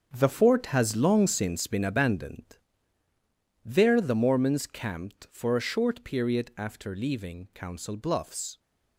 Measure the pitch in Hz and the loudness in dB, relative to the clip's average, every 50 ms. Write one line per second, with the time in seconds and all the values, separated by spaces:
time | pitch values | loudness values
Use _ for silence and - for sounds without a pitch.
0 | _ _ - 120 139 135 - - 214 233 254 254 - - - 131 120 107 107 110 | _ _ 0 0 0 0 4 6 6 6 6 4 0 0 0 2 2 2 0 2
1 | 131 180 214 214 202 185 - - 101 90 87 - - - - 98 98 98 98 131 | 2 4 4 4 4 2 0 -2 -2 -2 -2 -4 -6 -4 -2 -2 -2 0 0 2
2 | 143 123 104 85 - - - - - _ - _ _ _ _ _ _ _ _ _ | 2 2 0 -2 -4 -10 -12 -14 -18 _ -20 _ _ _ _ _ _ _ _ _
3 | _ _ _ _ _ _ _ _ _ _ _ _ _ 113 120 175 208 233 233 240 | _ _ _ _ _ _ _ _ _ _ _ _ _ -2 2 4 4 6 4 4
4 | 190 131 117 110 117 127 135 127 131 135 147 143 - - - - - 110 90 82 | 2 2 2 2 4 4 4 4 2 2 0 -2 -4 -8 -12 -8 -6 -6 -6 -6
5 | 87 101 - _ - _ _ - - 120 120 120 - - - 226 233 240 233 - | -10 -12 -14 _ -20 _ _ -6 -2 0 0 0 -2 -2 -2 0 0 0 -2 -4
6 | _ - 139 127 120 120 120 120 117 - _ - 104 107 - - - 107 95 92 | _ -6 -4 -2 0 0 0 -2 -2 -6 _ -10 -10 -10 -10 -10 -10 -10 -6 -4
7 | 113 147 143 113 98 87 87 87 92 - _ - 98 87 90 87 - - 104 104 | -4 -4 -4 -6 -6 -10 -10 -12 -16 -16 _ -12 -10 -10 -10 -10 -8 -10 -10 -8
8 | - 160 170 98 78 - - - - - - _ _ _ _ _ _ _ _ | -4 -4 -4 -4 -4 -8 -12 -12 -12 -12 -14 _ _ _ _ _ _ _ _